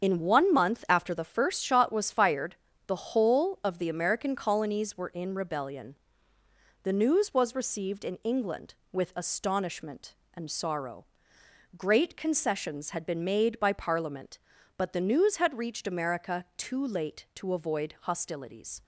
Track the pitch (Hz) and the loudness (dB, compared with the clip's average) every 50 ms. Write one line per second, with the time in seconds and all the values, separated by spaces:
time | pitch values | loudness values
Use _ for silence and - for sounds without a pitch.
0 | 190 196 185 170 160 175 214 269 349 403 339 220 175 185 233 - - - 175 175 | 2 2 2 2 2 4 6 6 6 6 6 4 4 2 0 -2 2 2 2 2
1 | - - 175 165 160 - - - 262 370 - - - - 262 247 247 - - 214 | 2 -2 -4 -4 -6 -4 0 0 0 0 0 -4 -2 2 4 4 4 4 2 -2
2 | 208 - - - 208 180 151 139 143 180 - _ _ _ _ _ _ - 190 - | -4 -2 2 4 4 4 4 0 -2 -6 -8 _ _ _ _ _ _ -4 -4 -4
3 | - - - 226 220 226 247 269 330 392 392 _ - 202 170 170 180 165 156 165 | -4 0 2 4 4 6 6 4 4 0 -2 _ -4 -4 -2 -2 -2 -2 0 0
4 | 165 180 220 240 - 277 269 - - 220 208 214 214 214 208 208 214 202 - - | 2 0 0 0 0 -4 -4 -2 0 0 2 2 2 0 0 -2 -4 -4 -6 -8
5 | 180 - _ 175 180 190 190 190 190 175 165 147 139 139 143 135 110 120 143 _ | -8 -6 _ -6 -6 -4 -4 -4 -4 -4 -4 -4 -4 -6 -8 -10 -12 -14 -16 _
6 | _ _ _ _ _ _ _ _ _ _ _ _ _ _ _ _ _ 185 196 196 | _ _ _ _ _ _ _ _ _ _ _ _ _ _ _ _ _ 0 2 4
7 | 214 254 320 392 415 - - 262 247 226 - 262 240 - - 214 196 190 202 202 | 4 4 4 4 2 2 2 2 2 2 0 -6 -6 -4 -6 -4 -4 -4 -6 -4
8 | - - 185 - _ 226 247 262 233 190 - - - - - _ _ _ - 185 | -6 -8 -8 -4 _ -2 0 0 0 -2 -4 -6 -8 -16 -20 _ _ _ -2 -2
9 | 180 - - 180 175 - - - - 202 190 196 190 170 - - - 156 135 - | -2 0 -2 -8 -6 -6 -6 -4 -2 0 0 0 -2 -2 -6 -8 -10 -12 -12 -14
10 | - - _ _ _ _ _ 175 170 147 - - - 165 151 147 135 123 107 87 | -16 -20 _ _ _ _ _ -12 -10 -8 -8 -4 -4 -2 -2 -2 -4 -8 -10 -12
11 | - _ _ _ _ _ _ _ - - _ _ _ _ - 175 185 190 214 247 | -18 _ _ _ _ _ _ _ -20 -20 _ _ _ _ -14 -4 2 4 4 4
12 | 339 - - - - 320 302 - - 240 196 - - 170 147 143 147 - - 170 | 4 0 -6 -4 -2 -2 -2 0 0 0 -2 -2 -4 -6 -6 -6 -8 -6 -8 -6
13 | 165 - 170 165 170 185 196 208 220 233 220 - 214 202 196 - - - 165 165 | -4 -2 -4 -2 0 0 2 4 2 2 2 2 0 0 0 0 -2 -2 0 0
14 | 160 151 143 135 - - - _ _ _ _ - _ _ _ - 185 180 - 180 | 0 -4 -6 -8 -12 -14 -20 _ _ _ _ -20 _ _ _ -4 -4 -2 0 0
15 | 180 190 240 311 381 427 392 - 349 320 294 220 233 233 220 - - 202 180 175 | 2 4 4 4 4 4 4 2 0 0 0 -2 -6 -6 -6 -6 -6 -4 -2 0
16 | 165 170 175 175 - - 180 180 180 _ _ - - - 254 262 277 262 208 170 | 0 0 -2 -2 -2 -4 -6 -6 -6 _ _ -12 -8 -6 -4 -4 -2 -2 -2 -2
17 | 156 151 - - - _ _ - - 185 185 175 160 165 156 151 151 151 - _ | -4 -4 -8 -12 -20 _ _ -8 -4 -2 -2 -2 -2 -2 -2 -2 -2 -4 -8 _
18 | - - 175 - - - 165 143 135 113 113 113 - - - - _ | -4 -4 -4 -4 -4 -8 -8 -10 -10 -14 -14 -16 -14 -14 -16 -14 _